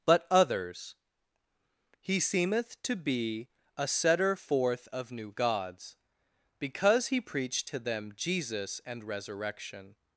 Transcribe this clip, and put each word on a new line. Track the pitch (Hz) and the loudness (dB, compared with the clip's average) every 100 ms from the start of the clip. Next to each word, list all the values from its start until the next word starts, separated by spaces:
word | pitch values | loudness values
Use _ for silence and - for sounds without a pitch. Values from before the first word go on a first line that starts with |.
But | - 170 - | 6 4 6
others: | 185 151 104 90 87 - - _ _ _ _ _ _ _ _ _ _ | 6 6 2 -2 -10 -16 -20 _ _ _ _ _ _ _ _ _ _
He | - 190 | 0 0
seemeth | - 185 180 214 233 - | 2 0 2 0 -4 -10
to | - | -6
be | 214 147 127 113 110 120 _ _ - | -4 -2 0 0 -4 -8 _ _ -6
a | 143 | -2
setter | - 165 170 190 | 2 4 4 2
forth | 190 - 139 123 123 - | -2 0 2 2 -2 -6
of | 131 120 | -10 -8
new | 120 107 | -8 -8
gods. | 101 120 110 92 90 - - _ _ _ _ _ _ | 0 0 0 -4 -12 -18 -20 _ _ _ _ _ _
Because | 139 - 196 240 - | -8 2 4 4 2
he | 254 | -2
preached | - 147 127 - - | -2 -4 -2 -4 -4
to | 135 | -6
them | 117 110 107 101 | -4 -4 -6 -6
Jesus | 165 185 127 107 98 - | -2 -2 -2 -4 -4 -8
and | - 120 | -10 -10
resurrection. | 107 101 101 101 104 104 - 101 98 - _ | -6 -6 -6 -6 -6 -6 -12 -12 -16 -20 _